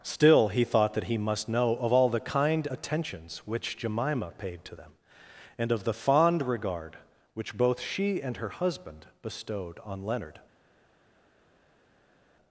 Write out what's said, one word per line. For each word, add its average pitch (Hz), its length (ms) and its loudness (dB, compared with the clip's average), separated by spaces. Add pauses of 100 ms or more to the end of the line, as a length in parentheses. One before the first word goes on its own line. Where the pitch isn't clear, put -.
Still, 151 440 8
he 107 160 2
thought 107 320 4
that 98 100 -2
he 113 120 0
must 107 300 -2
know 117 300 2
of 120 160 2
all 127 160 6
the 113 100 0
kind 151 500 0
attentions - 720 -6
which - 380 -6
Jemima 113 600 -2
paid 87 280 -8
to - 100 -14
them, 76 200 -18 (640)
and 117 140 -2
of 110 140 0
the 113 80 0
fond 156 540 2
regard 95 500 -4 (360)
which - 240 -8
both 123 240 2
she 196 400 -2
and 127 160 -6
her 110 120 -6
husband 82 580 -6 (140)
bestowed 98 640 -8
on 98 180 -8
Leonard. 101 380 -6 (2000)